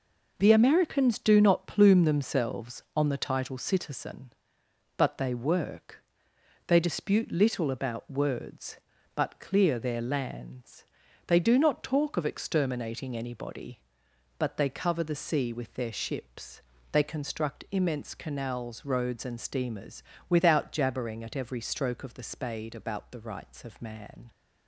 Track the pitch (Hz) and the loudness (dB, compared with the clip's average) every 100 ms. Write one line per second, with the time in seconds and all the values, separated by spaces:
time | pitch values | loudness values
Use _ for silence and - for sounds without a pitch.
0 | _ _ _ _ 202 220 247 330 359 - | _ _ _ _ 6 8 6 4 2 2
1 | 262 214 - 208 208 - - - 208 185 | 2 2 6 8 8 4 0 6 8 8
2 | 160 147 135 135 117 110 117 - _ 156 | 6 2 0 0 0 -4 -10 -16 _ 0
3 | 151 139 - 131 131 131 - 185 - 135 | 0 0 -2 -2 -2 -6 -2 -2 -4 -10
4 | - - 127 _ _ _ _ _ _ - | -10 -12 -16 _ _ _ _ _ _ 0
5 | 147 - 131 123 127 180 139 - - - | 0 2 -4 -2 0 0 -2 -8 -16 -20
6 | _ _ _ _ _ _ - 170 165 - | _ _ _ _ _ _ 2 2 2 -6
7 | - 208 - 170 220 - 151 131 131 113 | 0 0 0 2 2 2 -2 -2 -4 -4
8 | - 135 143 123 - - - - _ _ | -6 -2 0 -2 -6 -12 -16 -16 _ _
9 | _ - 139 - - 196 185 120 123 117 | _ -4 -4 -4 -2 2 4 2 -2 -4
10 | 117 143 131 120 120 127 - - _ _ | -2 -2 -4 -8 -12 -14 -18 -20 _ _
11 | _ _ - 175 175 247 311 285 - 277 | _ _ 2 4 6 6 4 2 -2 0
12 | 302 - 147 - - 160 135 123 113 117 | 0 -2 -4 -6 -2 0 0 -2 -4 -6
13 | 131 117 117 120 117 - 127 120 _ _ | -6 -6 -6 -8 -8 -8 -12 -14 _ _
14 | _ _ _ _ 147 - 139 - 180 165 | _ _ _ _ -4 0 -2 0 -2 0
15 | 156 147 - 151 120 117 117 - 120 - | -2 -4 -2 -2 -2 -4 -8 -6 -6 -6
16 | - 127 _ - - - _ _ _ 156 | -6 -6 _ -20 -18 -20 _ _ _ 0
17 | 147 156 143 - 147 - - 196 180 147 | 2 -4 -6 -4 -4 -4 -6 -2 0 -2
18 | - - 156 143 135 127 120 113 143 127 | -8 -12 -6 -4 -4 -4 -6 -10 -2 0
19 | 123 120 127 120 - 135 123 107 - - | 0 -4 -6 -8 -4 -4 -2 -6 -10 -18
20 | - - - 175 170 156 - - 131 127 | -20 -20 0 4 6 4 0 0 0 0
21 | 117 110 113 139 123 123 - - 131 123 | -6 -6 -8 -8 -6 -6 -6 -4 -2 -2
22 | 123 - - - 123 113 113 113 113 107 | -10 -12 -14 -8 -6 -6 -8 -8 -6 -6
23 | - 117 110 95 - - 120 - 113 110 | -8 -12 -8 -10 -10 -16 -16 -12 -10 -10
24 | 107 117 117 _ _ _ | -14 -16 -20 _ _ _